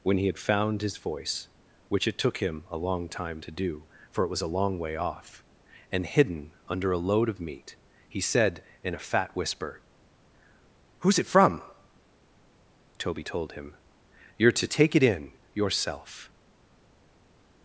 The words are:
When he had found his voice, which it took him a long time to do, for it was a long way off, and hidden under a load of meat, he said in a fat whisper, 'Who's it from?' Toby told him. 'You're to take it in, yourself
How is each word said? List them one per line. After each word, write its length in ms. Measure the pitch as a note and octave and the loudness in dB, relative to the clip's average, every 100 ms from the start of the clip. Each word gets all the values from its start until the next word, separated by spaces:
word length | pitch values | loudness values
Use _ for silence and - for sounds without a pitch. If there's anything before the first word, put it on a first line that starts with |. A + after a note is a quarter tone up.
When 140 | F#2 G2 | 2 2
he 80 | |
had 140 | G2 F2 | 2 -2
found 420 | - G#2 G#2+ G#2+ | 0 2 2 0
his 160 | G#2 - | -4 -4
voice, 520 | F2+ D2+ D2 - - _ _ _ _ | -8 -6 -6 -8 -10 _ _ _ _
which 200 | G2 - | 0 0
it 100 | - | 0
took 200 | B2+ - | -2 0
him 260 | F#2 D#2 E2 | -4 -4 -8
a 60 | E2 | -4
long 300 | F2+ F2+ E2+ | -2 -2 -4
time 340 | - E2+ D#2+ | -6 -6 -8
to 100 | D#2 | -10
do, 360 | D#2+ F#2+ D2+ - - - | -4 -4 -4 -12 -20 -8
for 140 | - | -2
it 60 | F2+ | -2
was 120 | F2+ | -2
a 60 | F2 | -2
long 320 | F2+ G2 F#2 | 0 0 0
way 160 | D#2+ D#2+ | -4 -4
off, 480 | E2+ - - - _ _ _ - - | -4 -6 -16 -20 _ _ _ -20 -4
and 140 | F#2+ F2+ | -4 2
hidden 460 | - A#2+ D#2+ D2+ - - | 2 2 0 -10 -18 -6
under 220 | F#2 F#2+ | -2 0
a 80 | F2+ | 0
load 300 | F2+ G#2 A2+ | 2 2 2
of 120 | F#2+ | -2
meat, 360 | E2 C2+ - - _ _ _ | -8 -10 -16 -20 _ _ _
he 140 | G2 | -6
said 420 | - B2 G#2+ F2 - - | 0 2 2 -2 -18 -8
in 120 | F#2 | -8
a 140 | F2 - | -6 -2
fat 280 | A2 F#2 F#2 | -2 -2 -4
whisper, 460 | E2+ - D2+ - _ _ _ _ _ _ _ _ _ _ _ _ | -6 -6 -10 -10 _ _ _ _ _ _ _ _ _ _ _ _
'Who's 180 | F3+ - | 2 2
it 80 | |
from?' 380 | - F#3+ F3 D#2+ - - _ _ _ _ _ _ _ _ _ _ _ _ | 4 6 6 2 -10 -20 _ _ _ _ _ _ _ _ _ _ _ _
Toby 280 | F2+ D#2+ | -6 -6
told 280 | D#2+ F2+ D#2+ | -6 -6 -6
him. 220 | - C#2+ - _ _ _ - - - | -8 -14 -18 _ _ _ -20 -20 4
'You're 160 | A#2+ | 4
to 140 | - A#2 | 6 -2
take 260 | - D3+ | 4 6
it 80 | D#3 | 6
in, 300 | B2+ F2 C#2 - _ | 4 2 -6 -18 _
yourself 800 | G#2 G2+ - - C#2+ - - - _ _ _ _ _ _ _ _ _ _ _ _ _ | -2 -2 -2 -4 -6 -12 -20 -20 _ _ _ _ _ _ _ _ _ _ _ _ _